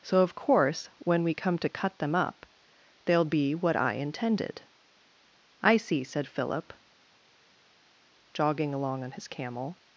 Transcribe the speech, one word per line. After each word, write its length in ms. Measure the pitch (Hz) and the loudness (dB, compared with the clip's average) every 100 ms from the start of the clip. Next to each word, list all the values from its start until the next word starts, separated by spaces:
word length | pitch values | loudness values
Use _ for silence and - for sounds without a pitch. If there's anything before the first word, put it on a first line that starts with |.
So, 200 | - 185 | 2 2
of 140 | 180 | 2
course, 540 | - - 240 139 170 - _ | 0 2 4 4 0 -12 _
when 240 | - 170 | 0 2
we 100 | 170 | 2
come 240 | 160 190 175 | 0 -2 0
to 100 | 156 | -2
cut 300 | - 190 - | -2 -6 -4
them 160 | 147 | -2
up 300 | 175 156 - - _ _ _ _ _ | 0 -2 -6 -20 _ _ _ _ _
they'll 200 | - 170 | 2 2
be 300 | 156 156 139 | 4 2 0
what 200 | 160 175 | 0 0
I 180 | 160 127 | 2 0
intended.' 680 | 113 143 - 226 220 - - - _ _ _ _ _ _ _ _ _ | 0 -4 -4 -2 0 -2 -8 -20 _ _ _ _ _ _ _ _ _
'I 140 | 202 226 | 4 4
see,' 260 | - 151 | 2 -4
said 240 | 131 147 139 | -2 -6 -4
Philip, 440 | - 131 151 - - _ _ _ _ _ _ _ _ _ _ _ _ _ _ _ | -4 -4 -4 -8 -20 _ _ _ _ _ _ _ _ _ _ _ _ _ _ _
jogging 400 | - 151 147 147 | -2 -2 0 -4
along 300 | 139 135 131 | -2 -4 -4
on 80 | 127 | -8
his 160 | - - | -12 -14
camel. 520 | - 127 120 135 180 _ | -10 -8 -8 -8 -10 _